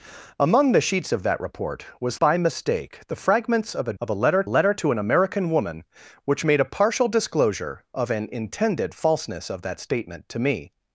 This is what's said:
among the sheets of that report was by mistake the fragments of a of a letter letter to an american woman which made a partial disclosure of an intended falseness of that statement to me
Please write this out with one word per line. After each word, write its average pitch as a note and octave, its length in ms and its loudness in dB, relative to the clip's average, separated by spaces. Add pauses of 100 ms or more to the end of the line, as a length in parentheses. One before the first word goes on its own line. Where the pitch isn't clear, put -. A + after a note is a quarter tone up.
(380)
among A#3+ 320 4
the F3 100 6
sheets - 300 -2
of G#2+ 100 -2
that F#2 180 0
report D#2+ 460 -8 (140)
was B2 200 -4
by D#3 180 4
mistake C#3 720 -2
the D#3+ 80 -6
fragments A3+ 580 0
of C3+ 140 -4
a A2 140 -4
of A2 80 -6
a G#2+ 40 0
letter D3+ 320 2
letter D#3+ 280 2
to E3 160 0
an A#2 80 2
american E3 540 0
woman F2 320 -2 (420)
which C#3 180 0
made D3 200 4
a C3 40 4
partial A3+ 440 0
disclosure A2 720 0 (100)
of A#2+ 160 -2
an A2 220 -2
intended A#2 600 -2
falseness D3 560 -2
of F#2 120 -6
that F#2 160 -8
statement F#2+ 520 -6
to A#2 100 -8
me A#2 320 -4 (220)